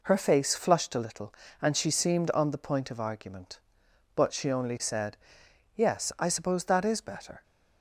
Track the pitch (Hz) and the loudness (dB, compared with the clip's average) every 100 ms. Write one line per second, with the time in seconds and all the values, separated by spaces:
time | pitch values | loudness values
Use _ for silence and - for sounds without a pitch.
0 | - 196 - 147 139 - - 170 - 123 | 2 2 6 4 4 -2 4 4 4 -4
1 | 113 - 107 - - - 151 147 160 - | -6 -8 -14 -14 -20 -2 0 0 0 0
2 | 175 175 165 - 151 143 - 139 131 117 | 2 2 2 2 0 -2 -4 -4 -4 -6
3 | 110 107 98 95 90 - _ _ _ _ | -6 -6 -12 -14 -14 -18 _ _ _ _
4 | _ - 135 - 147 131 123 120 - 110 | _ 0 2 2 -2 -2 -2 -4 -4 -2
5 | 104 - - - - _ _ - 220 104 | -4 -8 -20 -20 -20 _ _ 0 0 2
6 | - - 175 175 180 180 - 185 208 220 | -6 -2 -2 -2 -2 -2 2 2 2 -2
7 | - 202 - - _ _ _ _ | -6 -14 -16 -20 _ _ _ _